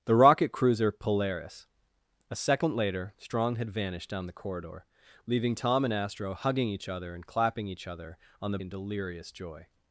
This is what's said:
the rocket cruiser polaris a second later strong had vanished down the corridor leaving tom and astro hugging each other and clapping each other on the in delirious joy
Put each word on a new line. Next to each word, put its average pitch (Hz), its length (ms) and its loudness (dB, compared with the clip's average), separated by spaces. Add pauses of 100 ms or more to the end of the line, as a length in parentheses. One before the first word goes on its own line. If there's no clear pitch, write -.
the 113 100 6
rocket 139 360 8
cruiser 113 400 2
polaris 98 760 -2 (640)
a 117 40 -8
second 143 400 2
later 98 440 -2
strong 117 380 0
had 113 120 -4
vanished 95 400 -4
down 95 160 -4
the 90 80 -10
corridor 85 520 -8 (420)
leaving 120 260 2
tom 127 320 2
and 117 80 0
astro 101 400 -4
hugging 127 360 0
each 101 200 -6
other 90 240 -6
and 87 100 -12
clapping 113 440 0
each 92 180 -10
other 85 320 -12 (240)
on 101 100 -2
the 101 100 -2
in 92 80 -8
delirious 95 640 -6
joy 82 340 -14 (240)